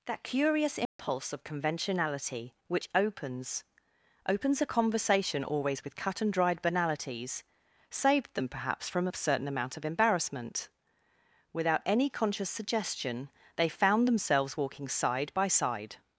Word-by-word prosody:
That - - -5
curious 300 +2 +2
impulse 135 - -4
of 145 - -8
conventionality 150 - -2
which 175 0 -2
opens 140 - -1 0.6
opens 275 +10 +2
a - - +4
conversation 220 - +2
always 140 -1 -1
with 140 -1 -11
cut 195 +3 -3
and 210 -2 +2
dried 180 -2 +2
banalities, 150 -8 -1 0.5
saved 275 -1 +3
them 130 - -1
perhaps - - -4
from 180 0 0
a 185 - -3
certain 140 -2 +1
amount 130 +1 -3
of 155 - -7
embarrassment. 160 - +1 0.9
Without 165 -1 +2
any 250 +8 +3
conscious 205 -5 -1
suggestion, 150 - -3 0.3
they 165 -1 +3
found 210 +7 +5
themselves 145 - +2
walking 140 -1 -4
side 130 +2 0
by 195 +1 +2
side. 110 - +2
165 Hz, 135 wpm, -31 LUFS, 140-210 Hz, 0.9 s, found